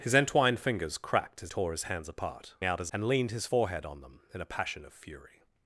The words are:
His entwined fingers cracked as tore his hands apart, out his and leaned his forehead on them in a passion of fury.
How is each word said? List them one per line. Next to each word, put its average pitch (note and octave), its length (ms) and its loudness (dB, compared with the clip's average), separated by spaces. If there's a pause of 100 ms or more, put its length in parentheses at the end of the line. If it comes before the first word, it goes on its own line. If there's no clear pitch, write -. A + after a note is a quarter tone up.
His A#2+ 140 2
entwined C3 440 6
fingers F#2 380 0
cracked - 460 -2
as F2 80 -10
tore F2 240 0
his D#2+ 140 -6
hands E2+ 240 -6
apart, - 560 -8
out F2+ 140 2
his F2+ 140 -6
and G#2 140 -2
leaned B2+ 240 2
his A2 160 -4
forehead F#2 420 0
on D2 140 -10
them C2+ 220 -20 (120)
in F#2 80 -6
a E2+ 40 -4
passion - 400 -6
of C2+ 80 -20
fury. - 480 -18 (240)